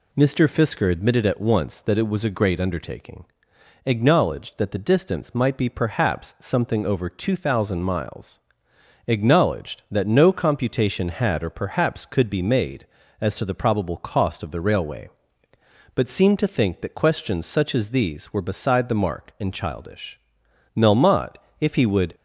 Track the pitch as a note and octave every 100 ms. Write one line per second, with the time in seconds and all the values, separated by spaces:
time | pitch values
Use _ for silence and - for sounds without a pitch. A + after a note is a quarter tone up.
0 | _ - C#3+ - D#3 - D#3 - F#2+ E2+
1 | G#2+ A#2+ G#2 - A2 G#2 C2+ - - G#2
2 | A2 G#2 A2 F2+ G2 F2+ F#2 E2+ - A#1
3 | - - - _ _ _ _ _ - A#2
4 | B2 E3 F#2+ C#2+ - - G2+ G2+ G#2 F#3
5 | - E2 A#1+ A#2+ C3 C3+ B2 - A2 -
6 | C#3+ C2+ - - - B2+ A#2 A2 F#2+ F#2+
7 | F2 - - F#3 D3 A#2+ G#2 F2 F#2 F2
8 | C2 - - - _ _ _ _ _ _
9 | - A2 A2 E3+ A2 A#1 G1+ - _ G2+
10 | G2 A#2 E3+ F#3 D#3+ C#3 B2 - G#2 -
11 | F2 - A#2 D#2 D#2+ - G2 - E3 -
12 | - - A2+ G2+ F#2 B2+ D2+ C2 - _
13 | _ _ G#2+ - F#2+ F2+ A#2 G#2+ F2 E2+
14 | - C#3+ F#2+ - D#2+ E2+ F#2 G#2 D2+ B1
15 | G#1+ _ _ _ _ _ _ _ _ -
16 | B2 - G3 G3+ G3+ - G2+ E2+ - -
17 | D#3 D#3 - F2 E2 - D3+ G#2+ G#2 C3
18 | F#2 D2 - G#2 F#2 F#2 C#3 B2+ A#2+ A2
19 | F#2 C#2 - _ F#2+ - E2 A#1 - -
20 | - - _ _ _ _ _ - A2 G#2+
21 | F3 C#3+ B1 - _ _ D3+ - A#2 G2
22 | F2 -